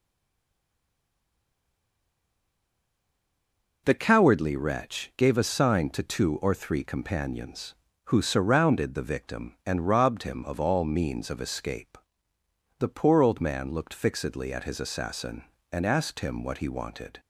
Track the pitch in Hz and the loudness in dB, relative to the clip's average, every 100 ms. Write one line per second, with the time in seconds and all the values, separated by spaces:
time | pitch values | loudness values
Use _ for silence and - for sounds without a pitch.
0 | _ _ _ _ _ _ _ _ _ _ | _ _ _ _ _ _ _ _ _ _
1 | _ _ _ _ _ _ _ _ _ _ | _ _ _ _ _ _ _ _ _ _
2 | _ _ _ _ _ _ _ _ _ _ | _ _ _ _ _ _ _ _ _ _
3 | _ _ _ _ _ _ _ _ - 131 | _ _ _ _ _ _ _ _ 0 2
4 | - 220 175 92 78 69 73 64 - - | 6 8 8 6 2 -2 -2 -4 -6 -12
5 | - - 127 117 - - 131 101 71 - | -12 2 4 4 0 2 4 4 2 -2
6 | 82 - 90 76 98 90 - 76 65 69 | -6 0 0 2 0 -2 -2 -4 -2 -6
7 | - 82 67 60 62 - - - _ _ | -4 -4 -4 -6 -10 -12 -16 -18 _ _
8 | - 113 - 110 95 139 165 110 71 71 | 0 2 4 0 4 4 4 2 0 -4
9 | 64 71 - 58 60 _ - 90 85 110 | -4 -6 -6 -10 -12 _ -2 0 2 4
10 | 127 110 - 67 64 71 78 92 80 78 | 2 0 -8 -8 -8 -2 0 0 0 0
11 | 78 60 - 64 62 - - 58 - - | 0 -2 -8 -8 -6 -6 -6 -8 -12 -20
12 | _ _ _ _ _ _ _ _ 117 - | _ _ _ _ _ _ _ _ -6 2
13 | 147 160 123 - 80 67 65 80 - - | 4 6 4 2 -2 -2 -4 -6 -6 -4
14 | 117 - 76 65 65 64 - - 65 - | -2 -2 -6 -6 -6 -6 -6 -6 -6 -6
15 | 58 - 60 58 - _ _ 87 98 147 | -6 -8 -10 -12 -16 _ _ -4 0 0
16 | - - 76 58 62 65 69 64 57 - | -2 -6 -6 -6 -6 -6 -6 -6 -10 -12
17 | 58 - | -16 -16